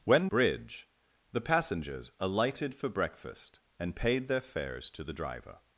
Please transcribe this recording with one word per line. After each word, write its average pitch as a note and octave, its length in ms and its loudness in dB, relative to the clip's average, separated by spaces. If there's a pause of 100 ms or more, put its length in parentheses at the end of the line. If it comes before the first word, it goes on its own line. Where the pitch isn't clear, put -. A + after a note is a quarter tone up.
When D3+ 240 6
Bridge" A2+ 600 2 (440)
the A#2+ 100 0
passengers D#2 760 -2
alighted A#2+ 560 0
for - 120 -6
breakfast - 720 -4 (200)
and F2 160 -2
paid B2+ 320 2
their C3 140 2
fares C2 500 -6
to - 120 -12
the D2 120 -8
driver. B1 460 -8 (160)